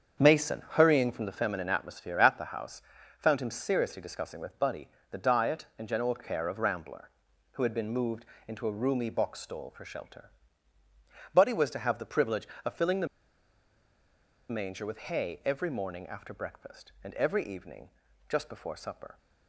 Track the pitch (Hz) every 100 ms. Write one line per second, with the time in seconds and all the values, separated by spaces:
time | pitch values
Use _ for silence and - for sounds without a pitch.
0 | _ _ 139 151 - 120 - - 160 147
1 | 123 117 104 - 113 98 90 95 - -
2 | 90 87 120 - 78 - 57 - - -
3 | - - 160 139 120 - - 190 110 -
4 | 90 - 80 82 82 _ 135 87 69 _
5 | _ 95 131 120 113 156 - - 107 113
6 | 123 120 - 85 85 101 110 90 76 50
7 | - _ _ _ _ - 120 113 107 123
8 | 120 113 - - - 110 113 104 127 131
9 | 117 101 101 - - 82 65 - - -
10 | - - - _ _ _ _ _ _ _
11 | _ - - 175 214 208 139 127 113 113
12 | 107 - 117 107 - - - - 170 190
13 | 180 _ _ _ _ _ _ _ _ _
14 | _ _ _ _ - 113 95 95 104 -
15 | - 170 92 82 - 139 180 120 95 87
16 | 90 101 - 104 92 - - - - -
17 | 101 - 147 202 127 95 87 53 - _
18 | _ _ _ 151 - 117 87 80 - -
19 | - - _ _